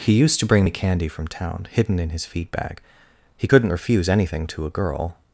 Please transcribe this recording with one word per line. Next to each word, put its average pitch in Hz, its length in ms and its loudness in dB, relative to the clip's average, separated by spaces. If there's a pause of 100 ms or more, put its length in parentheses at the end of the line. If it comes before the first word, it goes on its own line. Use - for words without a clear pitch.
He 110 120 4
used 139 260 4
to 113 80 -2
bring 104 180 6
me 92 80 4
candy 87 380 -2
from 80 180 -8
town, 87 460 -8
hidden 107 260 0
in 85 120 -2
his 80 140 -6
feed - 280 -8
bag. - 300 -8 (540)
He - 120 -4
could 131 200 6
n't 92 60 0
refuse 87 380 0
anything 85 380 0
to - 180 -8
a 78 100 -10
girl. 82 400 -4 (180)